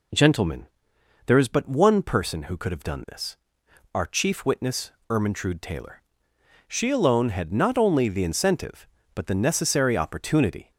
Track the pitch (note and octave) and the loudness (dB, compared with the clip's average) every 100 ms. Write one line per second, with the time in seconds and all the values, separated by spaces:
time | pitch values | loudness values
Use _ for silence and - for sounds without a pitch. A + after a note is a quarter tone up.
0 | _ - D3 C#3+ F2 C2 - _ _ _ | _ 4 4 4 -2 -4 -12 _ _ _
1 | _ _ - B2+ B2+ C#3+ - C3 G#3 G#3 | _ _ 2 2 4 -2 -2 4 4 4
2 | - G#2 E2+ E2 D2 F2 F#2 E2 - C#2 | 2 -2 -2 -8 -8 -6 -6 -6 -6 -8
3 | - - - - _ _ _ - _ G2 | -10 -12 -12 -12 _ _ _ -20 _ -4
4 | F#2 - F#3+ - C3+ - B2+ - - _ | -4 -2 -2 0 -2 -2 -2 -4 -10 _
5 | _ A2+ G#2 G2+ G2 F2 - D2+ - - | _ -2 0 -2 -4 -6 -8 -10 -10 -18
6 | _ _ _ _ _ _ _ - A#3+ C#4 | _ _ _ _ _ _ _ -4 -2 2
7 | D#3 A#2 B2 F#2+ E2 G#2 G3+ B3+ G#3+ D3 | 4 4 2 -2 -2 0 0 2 2 4
8 | A#2+ F#2+ F2 - G3 F#3 - - - _ | 2 0 -2 0 0 0 -4 -12 -20 _
9 | _ - F#2 F#2+ B2 - D#3+ D3+ C3 G#2+ | _ -10 -2 0 0 0 -2 0 2 0
10 | D#2 - - D#3 G#2+ - - | -2 -6 0 2 2 -2 -18